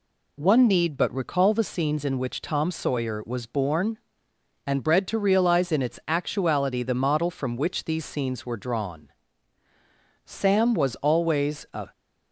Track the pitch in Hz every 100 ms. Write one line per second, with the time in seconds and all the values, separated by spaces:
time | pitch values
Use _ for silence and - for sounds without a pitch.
0 | _ _ _ - 156 240 247 185 170 135
1 | 120 117 123 180 190 214 214 - 156 151
2 | 143 135 127 - - 147 165 - 156 123
3 | 117 107 107 123 117 143 135 156 208 220
4 | _ _ _ _ _ _ - 139 147 170
5 | 190 226 202 190 180 175 180 147 127 -
6 | - 165 - - 170 147 139 123 120 123
7 | 135 151 175 - 123 120 156 - - 160
8 | - 151 131 127 - 113 123 117 98 82
9 | 71 _ _ _ _ _ _ _ _ _
10 | _ _ - - 196 202 240 208 135 -
11 | 143 165 165 147 147 147 - 110 98 _
12 | _ _ _